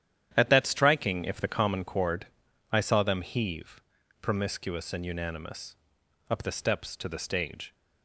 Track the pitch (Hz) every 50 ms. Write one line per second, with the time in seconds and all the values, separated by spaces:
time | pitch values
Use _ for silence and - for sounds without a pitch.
0 | _ _ _ _ _ _ - - 117 - 135 135 - - - - 139 143 156 -
1 | - 104 90 90 80 85 95 - - 98 - - 110 101 98 92 90 - - 98
2 | 92 85 85 87 - - _ _ _ _ _ _ _ _ - 107 101 - 117 104
3 | 101 101 95 92 87 - - 123 113 95 82 78 78 - - - _ _ _ _
4 | _ _ _ _ - - 104 98 101 95 - - - 95 85 82 - - - 90
5 | 87 87 85 85 85 85 82 78 80 - - - - - - _ _ _ _ _
6 | _ _ _ _ _ _ 117 - - 107 - - - 113 104 - - - - _
7 | - 90 80 76 - - - 90 85 71 - - - - _ _ _ _ _ _